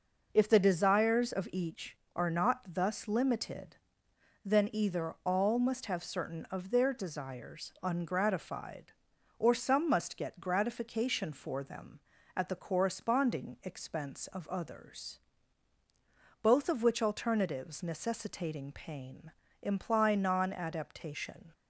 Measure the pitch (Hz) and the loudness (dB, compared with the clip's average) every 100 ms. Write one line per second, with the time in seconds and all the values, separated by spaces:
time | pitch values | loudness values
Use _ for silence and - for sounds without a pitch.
0 | _ _ _ 208 202 214 196 165 196 208 | _ _ _ 4 6 6 6 4 4 6
1 | 226 233 240 - 170 185 170 - - - | 4 2 0 -2 -4 -2 -4 -6 -14 -14
2 | _ - 175 170 196 247 - 175 190 - | _ -2 0 2 2 0 -4 0 0 -2
3 | - 214 269 233 - - - - _ _ | -2 0 2 0 -2 -8 -12 -18 _ _
4 | _ _ _ _ 196 208 202 214 208 170 | _ _ _ _ 2 4 4 2 2 2
5 | 165 - - 185 202 240 247 247 - 202 | -2 -2 0 2 2 2 2 0 -2 -4
6 | - 190 160 165 - 190 185 240 262 254 | -2 -4 -4 -6 -6 -6 0 2 2 0
7 | 180 151 131 127 143 147 - - 180 175 | -6 -6 -8 -8 -12 -14 -14 -6 -2 -2
8 | 170 180 214 185 - - - - - _ | 0 2 2 0 -4 -8 -8 -12 -16 _
9 | _ _ _ _ 233 240 - 277 330 185 | _ _ _ _ 2 2 2 2 4 2
10 | - - 156 - 180 180 214 - 233 226 | 0 -6 -6 -4 0 2 0 -4 -6 -2
11 | 247 - 170 156 160 135 139 - 135 131 | -2 -2 -4 -6 -6 -6 -6 -12 -12 -20
12 | _ _ _ - 175 175 - 180 185 - | _ _ _ -4 -2 -4 0 2 2 0
13 | - 247 269 156 208 254 185 - - 160 | 0 2 2 -2 -6 -10 -12 -12 -8 -6
14 | 143 - - 190 151 185 160 110 - - | -6 -8 -10 -10 -6 -6 -6 -12 -16 -14
15 | - - _ _ _ _ _ _ _ _ | -14 -16 _ _ _ _ _ _ _ _
16 | _ _ - _ 214 277 - 262 233 226 | _ _ -20 _ 6 6 4 2 2 4
17 | 214 208 233 220 180 135 131 151 170 160 | 0 0 0 0 0 -2 -6 -8 -6 -4
18 | 226 233 - - 165 151 139 - - 147 | -4 -4 -8 -6 -6 -6 -10 -10 -10 -10
19 | 131 131 160 _ _ _ 202 196 - 220 | -10 -14 -18 _ _ _ -4 -4 0 4
20 | 214 202 190 185 185 - 165 160 - - | 4 4 2 2 0 -2 -4 -6 -8 -10
21 | 160 143 - - 165 - | -10 -8 -10 -12 -20 -20